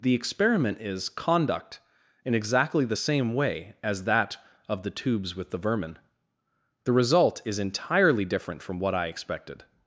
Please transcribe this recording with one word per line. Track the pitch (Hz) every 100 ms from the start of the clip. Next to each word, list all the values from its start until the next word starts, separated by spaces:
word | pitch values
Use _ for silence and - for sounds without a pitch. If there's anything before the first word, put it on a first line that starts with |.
The | 127
experiment | 123 - - 214 220 113 101
is | 107 95 -
conduct | - - 170 147 82 - - _ _ _ _
in | 127
exactly | 117 104 123 151 165
the | 123 -
same | - 147 117
way | 120 139 80 92 -
as | 107 98
that | 95 110 101 - _ _ -
of | 101
the | 95
tubes | - 135 110 92
with | 87 90
the | 92
vermin. | 104 110 80 80 _ _ _ _ _ _ _ _
The | -
result | 123 120 170 135 -
is | 113 101
entirely | 98 - - 180 185 117
different | 95 - - 80
from | - 90
what | 95
I | 92 85
expected. | - - 80 - 69 - _